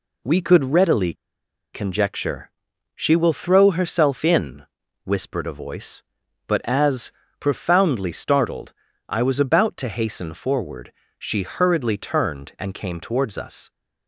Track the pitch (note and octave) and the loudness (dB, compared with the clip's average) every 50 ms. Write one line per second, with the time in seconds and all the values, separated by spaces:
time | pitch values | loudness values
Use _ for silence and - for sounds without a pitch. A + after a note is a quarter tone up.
0 | _ _ _ _ _ B2+ D#3 F#3 F3+ - F3+ E3 C3+ C3 C#3 F3 F#3+ F3+ D3 G#2+ | _ _ _ _ _ 0 0 0 6 6 6 6 6 4 2 2 4 4 2 2
1 | F#2+ F2 D#2+ _ _ _ _ _ _ _ _ _ _ _ - - G#2 F#2+ F2+ G2+ | 2 -2 -4 _ _ _ _ _ _ _ _ _ _ _ -10 -6 -6 -4 0 -2
2 | G#2 G2 - - - - D2 C2 - _ _ _ _ _ _ _ _ _ _ - | -2 -2 -2 -6 -4 -4 -6 -6 -10 _ _ _ _ _ _ _ _ _ _ -8
3 | - - D#3+ E3+ D#3+ E3+ D3 - - F3 F#3 F#3+ G3+ G3+ E3+ E3+ F3+ - - - | 0 0 2 2 2 0 0 0 0 4 6 6 6 6 4 2 -2 0 2 2
4 | D#3 C#3+ C3+ - - E3 F3+ B2 D#2+ C2+ C2 D2 - _ _ _ _ _ _ _ | 2 2 2 0 2 2 2 2 0 -2 -10 -14 -20 _ _ _ _ _ _ _
5 | _ F#2 G2+ F#2+ - - - F2 D2+ E2 D2 C#2+ C#2+ C#2 D2 G2 - - - - | _ -2 -2 -2 -2 -4 -6 -6 -4 -4 -6 -6 -8 -8 -8 -8 -6 -8 -8 -8
6 | _ _ _ _ _ _ _ _ _ - G#2+ G2+ - A#2 B2 C#3 D3 D3 C3+ B2 | _ _ _ _ _ _ _ _ _ -2 -2 -2 0 0 2 2 2 2 2 0
7 | - - _ _ _ _ _ _ - C#3+ C3+ - - - F3 F#3 G3 F3 C3 G2+ | -2 -4 _ _ _ _ _ _ -2 -2 -2 0 0 2 4 4 4 2 0 0
8 | F#2+ F2+ E2+ - - - C#3+ C#3 B2 F2+ C#2+ B1+ A1+ - _ _ _ _ _ _ | -2 -4 -4 -4 0 2 2 2 2 0 -4 -8 -10 -14 _ _ _ _ _ _
9 | _ - - A2+ B2 C3 B2+ C3 C#3 B2+ D#3 F3 A3 G#3+ _ - - A2+ F#2 A#2 | _ -6 -2 0 0 0 2 2 2 2 4 2 2 0 _ -4 -8 -6 -2 -2
10 | A2+ A2 - - F#2 D#2+ - - - C3 C#3 B2+ F#2 D2+ C2+ B1+ - - _ _ | -4 -2 -2 -4 -6 -6 -8 -6 -4 -2 -2 -2 -2 -6 -10 -12 -12 -16 _ _
11 | _ _ _ _ - - - G#2 F2+ - - - F3+ F3+ F3 D#3 C3 A#2 G#2 G2 | _ _ _ _ -10 -4 -2 -2 -2 -4 -2 0 2 2 2 2 2 0 -2 -2
12 | - - - D#3 B2 F2+ D2 C#2 C#2 - - - F#2+ G2 F#2+ - - F#2 F2 E2 | -4 -2 0 0 0 0 -2 -6 -12 -14 -10 -8 -8 -8 -6 -6 -6 -6 -6 -6
13 | - - A2+ C3 C3+ A#2 - - B1 - - - - - _ _ _ _ _ _ | -6 -4 -2 -2 -2 -2 -4 -10 -8 -8 -8 -10 -10 -12 _ _ _ _ _ _
14 | _ | _